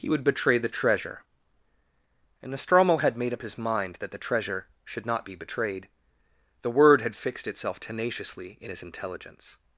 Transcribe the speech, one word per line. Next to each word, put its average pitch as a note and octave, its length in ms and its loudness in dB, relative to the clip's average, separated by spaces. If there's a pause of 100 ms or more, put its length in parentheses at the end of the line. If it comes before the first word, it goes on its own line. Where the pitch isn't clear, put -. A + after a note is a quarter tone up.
He - 80 -4
would D3 140 0
betray C3+ 340 4
the A#2 100 0
treasure. - 540 0 (1200)
And B2+ 80 -12
Nostromo F3+ 480 0
had C3+ 180 0
made A#2+ 200 -4
up - 80 -14
his A2 120 -10
mind G#2+ 440 -4
that G2+ 100 -8
the G2+ 80 -10
treasure G2+ 480 -4 (180)
should - 220 -10
not A#2 200 -2
be F#2+ 100 -10
betrayed. F#2+ 540 -4 (760)
The A#2+ 80 -2
word C#3+ 320 10
had A#2 120 -2
fixed - 300 -4
itself G2+ 340 -4
tenaciously A2 800 -6
in - 120 -12
his F2+ 120 -8
intelligence. - 760 -10 (200)